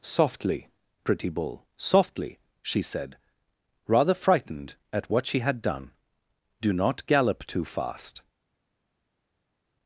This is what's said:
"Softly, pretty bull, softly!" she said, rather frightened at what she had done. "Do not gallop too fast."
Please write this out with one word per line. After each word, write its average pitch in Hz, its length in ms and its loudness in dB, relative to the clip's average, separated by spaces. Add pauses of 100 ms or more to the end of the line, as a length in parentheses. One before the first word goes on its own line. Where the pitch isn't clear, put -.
"Softly, - 680 0 (340)
pretty 95 260 0
bull, 76 380 -6 (100)
softly!" - 640 0 (240)
she - 180 -2
said, 69 360 -6 (720)
rather 139 280 4
frightened 82 600 -2 (160)
at 104 200 -4
what 120 160 2
she 135 120 -2
had 120 220 -2
done. 67 300 -4 (680)
"Do 104 140 2
not 95 320 0
gallop 135 400 2
too 87 200 -4
fast." - 580 -8 (1600)